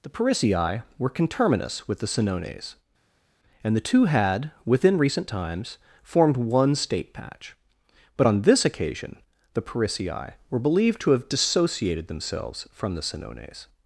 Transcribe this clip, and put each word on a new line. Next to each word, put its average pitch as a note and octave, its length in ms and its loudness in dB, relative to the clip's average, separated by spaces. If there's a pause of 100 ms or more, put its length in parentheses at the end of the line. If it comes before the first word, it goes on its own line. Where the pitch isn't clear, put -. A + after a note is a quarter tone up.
The D3+ 60 -16
Parisii A2 720 0 (140)
were B2+ 120 -2
conterminous E3 800 -2
with G#2+ 120 -4
the G#2+ 80 -4
Senones, F#2+ 680 -4 (880)
and A2 140 0
the A2 40 2
two B3+ 260 4
had, A2+ 460 0 (140)
within F3+ 320 4
recent D3 280 0
times, F#2 520 -8 (240)
formed D#3 340 4
one B2+ 400 2
state; - 380 -6
patch - 420 -18 (600)
but C3 120 4
on G#2 160 4
this G#3+ 240 4
occasion - 520 -4 (360)
the A2+ 80 -2
Parisii - 720 -4 (160)
were B2 100 -2
believed F#3 420 2
to D3 100 4
have B2+ 160 2
dissociated G2+ 800 0
themselves - 640 -10
from F#2+ 240 -6
the D2+ 60 -6
Senones. - 680 -12 (180)